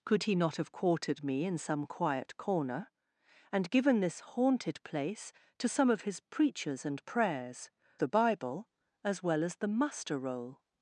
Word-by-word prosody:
Could 215 Hz, -2 st, +3 dB
he 210 Hz, -2 st, +2 dB
not 165 Hz, -4 st, +2 dB
have 165 Hz, -, -4 dB
quartered 165 Hz, -5 st, 0 dB
me 140 Hz, +2 st, 0 dB
in 185 Hz, -3 st, -1 dB
some 150 Hz, -1 st, -2 dB
quiet 145 Hz, -4 st, -2 dB
corner, 155 Hz, -11 st, -2 dB, 0.6 s
and 190 Hz, -2 st, +1 dB
given 260 Hz, +1 st, +6 dB
this 180 Hz, -4 st, 0 dB
haunted 250 Hz, -, +1 dB
place 155 Hz, +8 st, -5 dB, 0.3 s
to 245 Hz, -, +1 dB
some 270 Hz, +2 st, +4 dB
of 230 Hz, -, +3 dB
his 200 Hz, -4 st, -5 dB
preachers 160 Hz, -, 0 dB
and 140 Hz, -2 st, -4 dB
prayers, 135 Hz, -, -1 dB, 0.3 s
the 155 Hz, -, +1 dB
Bible 210 Hz, -, +2 dB, 0.4 s
as 200 Hz, -4 st, -2 dB
well 160 Hz, -2 st, +2 dB
as 175 Hz, -1 st, -2 dB
the 210 Hz, -, -3 dB
muster 215 Hz, -, 0 dB
roll? 125 Hz, 0 st, -7 dB
170 Hz, 165 wpm, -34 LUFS, 145-215 Hz, 0.6 s, given